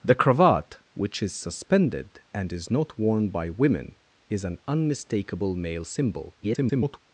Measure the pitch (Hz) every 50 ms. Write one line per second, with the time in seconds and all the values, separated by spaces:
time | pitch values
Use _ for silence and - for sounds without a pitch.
0 | - 180 127 - - 143 120 139 185 170 107 76 - _ - - _ _ _ -
1 | 98 101 - - 110 95 - - - 85 - - - _ 190 196 185 123 - 67
2 | 67 - _ - _ _ - 104 95 87 90 87 82 - 113 143 160 - - -
3 | 110 110 110 110 107 98 95 90 82 82 82 104 139 156 104 71 60 - - _
4 | _ _ _ _ _ _ 107 98 95 90 87 - _ - 147 160 160 151 139 -
5 | - _ 117 104 98 - - 87 101 95 92 90 85 85 82 85 82 - - -
6 | 143 113 82 78 - - _ _ - 104 117 - 139 113 143 131 123 139 - -
7 | _ _